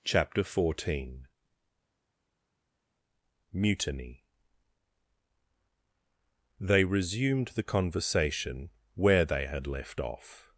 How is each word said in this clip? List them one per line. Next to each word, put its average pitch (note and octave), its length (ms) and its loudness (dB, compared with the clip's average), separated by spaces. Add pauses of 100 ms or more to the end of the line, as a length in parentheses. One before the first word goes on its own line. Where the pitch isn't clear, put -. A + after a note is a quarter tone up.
CHAPTER F#2+ 400 0
fourteen, C#2+ 840 -4 (2250)
MUTINY C#2+ 720 -2 (2250)
They G2 260 4
resumed G#2 640 0
the - 140 -4
conversation D#2+ 1080 -2 (240)
where F#2 320 6
they C#2 200 -2
had C#2 200 -6
left C2+ 340 -6
off. - 460 -10 (120)